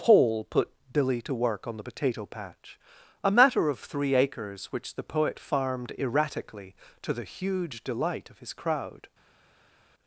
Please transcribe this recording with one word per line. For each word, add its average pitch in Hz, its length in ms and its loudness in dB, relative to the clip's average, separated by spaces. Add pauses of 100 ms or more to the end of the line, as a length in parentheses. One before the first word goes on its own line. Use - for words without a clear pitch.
Paul 120 440 6
put - 260 2 (200)
Billy 131 300 2
to 143 140 -4
work 117 320 0
on 113 100 -6
the 104 60 -10
potato 120 440 -2
patch - 540 -14 (420)
a 185 80 0
matter 220 380 6
of 131 120 -2
three 143 360 0
acres 117 560 0
which - 240 -8
the 127 80 -6
poet 151 340 -2
farmed 131 640 -2
erratically 120 760 -2 (280)
to - 100 -6
the 113 140 -4
huge 185 580 -6
delight 131 460 -4
of 117 100 -20
his - 140 -14
crowd. 139 560 -6 (960)